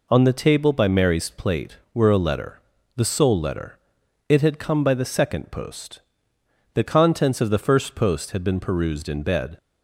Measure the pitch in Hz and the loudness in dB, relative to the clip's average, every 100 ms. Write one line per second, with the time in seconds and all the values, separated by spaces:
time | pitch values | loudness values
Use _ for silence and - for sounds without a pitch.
0 | _ 123 127 127 156 147 147 139 101 95 | _ 4 4 4 2 2 2 2 2 4
1 | 92 82 - - - 80 55 - _ 120 | 2 0 -4 -6 -4 -4 -6 -18 _ 2
2 | 107 101 82 67 50 - _ _ _ - | 4 4 2 -4 -8 -16 _ _ _ -4
3 | 113 - 139 98 76 57 - - _ _ | -4 2 2 2 -2 -6 -12 -20 _ _
4 | _ _ _ 147 156 143 - 151 139 127 | _ _ _ 2 2 -2 -4 0 0 0
5 | 127 - 143 78 - - 52 - - - | -2 -2 -2 -4 -8 -12 -12 -14 -18 -20
6 | _ _ _ _ _ _ _ - 113 160 | _ _ _ _ _ _ _ -6 0 2
7 | 165 160 143 127 110 104 - 135 - - | 2 2 -2 0 -2 0 2 0 0 -2
8 | 107 80 - 101 92 92 - 87 82 76 | -2 -2 -6 -6 -4 -4 -2 -2 -2 -4
9 | 76 73 78 85 64 - _ _ | -6 -6 -4 -4 -4 -14 _ _